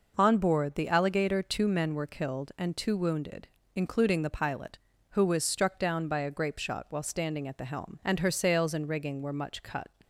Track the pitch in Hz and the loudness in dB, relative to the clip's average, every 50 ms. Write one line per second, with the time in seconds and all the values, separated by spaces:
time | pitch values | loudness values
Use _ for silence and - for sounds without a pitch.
0 | _ _ _ - 190 214 226 202 180 180 160 151 147 143 147 - 156 160 170 170 | _ _ _ 4 6 6 6 6 4 4 4 4 2 0 -2 -4 -2 2 4 4
1 | 185 196 185 196 196 190 196 190 190 _ - - 208 208 190 175 160 156 151 147 | 4 4 2 2 2 2 2 0 0 _ 0 2 2 2 4 2 2 0 0 -2
2 | 147 - - - 160 135 131 135 143 - - - 180 175 170 - - 226 214 190 | -4 -6 -4 -4 -4 -2 -2 -4 -6 -8 -6 -4 -4 -4 -4 -2 -2 -2 0 2
3 | 180 170 160 156 143 - - - - _ _ _ _ _ _ 185 180 - - 226 | 2 0 0 0 -4 -6 -10 -14 -16 _ _ _ _ _ _ -4 -4 0 2 2
4 | 226 208 185 160 156 151 - - 156 147 139 - - - - - _ _ _ _ | 4 4 4 2 0 -2 -2 -2 -2 -2 -2 -4 -8 -14 -16 -18 _ _ _ _
5 | _ _ - 208 196 180 170 160 - - - - 202 190 - _ 190 175 165 165 | _ _ 2 2 4 4 2 0 0 -2 0 0 0 0 0 _ -2 0 0 -2
6 | 165 151 151 147 143 143 143 - 160 147 - - - - - - - _ - 147 | -2 -2 -2 -2 -2 -4 -2 -2 -4 -4 -4 -6 -6 -6 -6 -8 -8 _ -8 -6
7 | 147 - - 185 165 156 151 151 139 135 135 - 127 123 143 139 - - - - | -6 -4 -4 -2 -2 -2 -2 -4 -6 -8 -8 -10 -8 -8 -6 -8 -8 -10 -16 -6
8 | - 185 190 170 170 185 170 - - 180 170 165 165 156 160 156 151 147 156 156 | -2 -2 0 2 2 0 0 2 2 4 4 4 2 2 0 -4 -4 -2 -4 -4
9 | 147 143 139 139 139 143 143 143 143 - - - - - - - - - _ _ | -4 -6 -6 -6 -6 -4 -4 -6 -6 -8 -10 -14 -14 -10 -10 -10 -10 -10 _ _
10 | _ | _